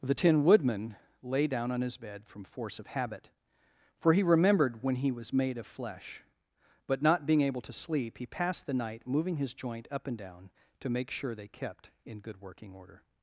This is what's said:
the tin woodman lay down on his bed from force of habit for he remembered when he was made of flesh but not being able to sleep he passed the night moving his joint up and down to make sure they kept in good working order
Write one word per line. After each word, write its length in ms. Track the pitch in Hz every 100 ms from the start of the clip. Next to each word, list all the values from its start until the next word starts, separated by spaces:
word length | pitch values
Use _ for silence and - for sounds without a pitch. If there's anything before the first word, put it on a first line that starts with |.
the 120 | 131
tin 320 | 139 180 156
woodman 500 | 147 208 135 101 110 104 _ _
lay 280 | 127 135 151
down 240 | 127 120
on 80 | 123
his 160 | 123 -
bed 320 | 110 101 104
from 160 | 104
force 340 | 101 - 110 -
of 80 | 104
habit 440 | 135 123 104 _ _ _ _ _ _ _ _
for 140 | 165
he 100 | 170
remembered 580 | 175 165 185 202 131 113
when 140 | 131 127
he 140 | 135
was 220 | 120 117
made 240 | 131 131 117
of 100 | 110
flesh 560 | - 117 90 - - _ _ _ _ _ _ -
but 160 | 135
not 240 | 151 170 147
being 140 | 156
able 200 | 139 127
to 100 | -
sleep 440 | - - 156 117 -
he 80 |
passed 400 | 123 - 175 180
the 80 | -
night 300 | 131 113 113
moving 320 | - 139 175 156
his 160 | 131
joint 360 | - 127 113 117
up 160 | 139 -
and 100 | 113
down 340 | 95 90 95 _ _ _
to 100 | 131
make 220 | 120 127
sure 240 | - 131
they 140 | 107 104
kept 420 | - 120 92 - _
in 140 | - 107
good 220 | 107 95
working 320 | 98 - 104
order 300 | 95 92 87 _ _